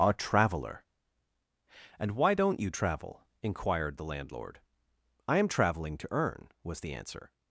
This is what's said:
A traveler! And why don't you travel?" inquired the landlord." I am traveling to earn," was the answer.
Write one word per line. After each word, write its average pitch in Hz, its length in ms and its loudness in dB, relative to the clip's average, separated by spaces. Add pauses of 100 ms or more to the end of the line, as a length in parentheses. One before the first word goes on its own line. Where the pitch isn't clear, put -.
A 101 100 6
traveler! 92 680 2 (1160)
And 104 160 -2
why 165 180 4
don't 196 260 2
you 95 120 0
travel?" - 560 -4 (160)
inquired 82 540 -2
the 80 60 -8
landlord." 69 560 -8 (680)
I 147 100 2
am 208 100 4
traveling 82 520 0
to - 100 -10
earn," 139 400 -4 (140)
was 170 160 -6
the 71 160 -8
answer. - 360 -14 (200)